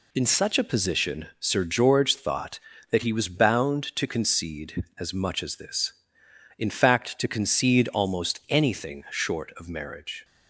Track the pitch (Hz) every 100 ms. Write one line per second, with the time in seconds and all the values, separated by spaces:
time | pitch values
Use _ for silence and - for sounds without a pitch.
0 | _ 127 123 - 208 - - 113 92 80
1 | - 73 80 _ - 101 85 101 127 139
2 | 135 - - 71 80 - - - _ 113
3 | 117 110 92 90 107 117 139 143 139 -
4 | 139 120 104 - 82 76 78 - - -
5 | 87 95 95 - 82 - 73 - - _
6 | _ _ _ - - - 107 - 131 123
7 | - - 117 113 101 - 127 123 120 104
8 | 98 92 87 - - 139 147 95 78 71
9 | - - - 82 73 - 87 80 71 71
10 | - - - _